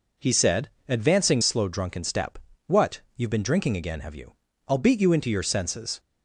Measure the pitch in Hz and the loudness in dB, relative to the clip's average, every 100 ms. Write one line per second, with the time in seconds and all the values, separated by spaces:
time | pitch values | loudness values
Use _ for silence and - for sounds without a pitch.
0 | _ _ 131 117 110 90 139 _ - 120 | _ _ -2 2 2 2 -4 _ -4 0
1 | 113 196 - 135 - 123 98 92 92 90 | 2 2 2 2 0 0 -2 -2 -6 -6
2 | 85 107 - - - _ - 190 - - | -4 -4 -6 -10 -20 _ 0 2 2 -4
3 | _ - 117 110 101 180 156 95 82 80 | _ -6 -2 -2 0 0 0 -4 -4 -8
4 | 76 76 60 _ _ _ - 139 220 240 | -10 -14 -16 _ _ _ -2 2 4 4
5 | 185 165 127 101 90 101 87 120 110 - | 4 4 2 -2 0 -2 -4 -8 -10 -12
6 | _ _ | _ _